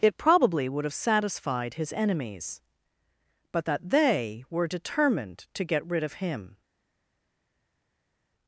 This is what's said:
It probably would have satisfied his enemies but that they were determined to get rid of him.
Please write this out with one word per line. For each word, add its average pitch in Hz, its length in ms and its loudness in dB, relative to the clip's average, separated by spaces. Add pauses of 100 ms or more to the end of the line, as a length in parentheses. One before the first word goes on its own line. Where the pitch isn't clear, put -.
It 214 160 4
probably 214 500 4
would 143 160 -2
have 147 100 -2
satisfied 156 800 -2
his 160 180 -4
enemies 143 680 -2 (880)
but 170 180 -2
that 151 180 -2
they 160 680 2
were 170 180 -2
determined 170 880 -2
to 190 100 -4
get 156 220 -2
rid 170 180 -2
of 151 100 -6
him. 110 420 -6 (1900)